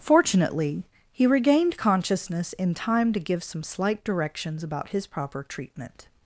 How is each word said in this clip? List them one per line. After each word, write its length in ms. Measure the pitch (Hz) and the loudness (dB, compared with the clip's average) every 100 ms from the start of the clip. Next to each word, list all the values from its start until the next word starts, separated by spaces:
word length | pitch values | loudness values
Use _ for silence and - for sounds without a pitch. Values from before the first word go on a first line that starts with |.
Fortunately 840 | - 311 330 185 165 151 147 156 - _ _ | 6 4 6 2 2 0 -4 -4 -10 _ _
he 140 | - 254 | 2 4
regained 500 | 269 254 294 349 - | 4 4 4 2 0
consciousness 760 | 220 190 170 190 - 170 175 | 2 2 2 -2 -2 -6 -6
in 200 | - 185 | -2 -2
time 400 | 165 - 226 233 | -2 0 2 2
to 60 | 208 | 0
give 240 | 160 175 | -2 -4
some 180 | - 160 | -4 -10
slight 420 | 151 - 196 214 | -10 -4 -2 -2
directions 600 | - 180 151 - 165 156 | -2 -2 -2 -6 -8 -8
about 260 | 160 147 - | -6 -8 -4
his 160 | 196 | -6
proper 380 | - - 139 135 | -6 -8 -8 -8
treatment. 640 | 139 - 135 - - - - _ | -10 -12 -12 -14 -16 -16 -20 _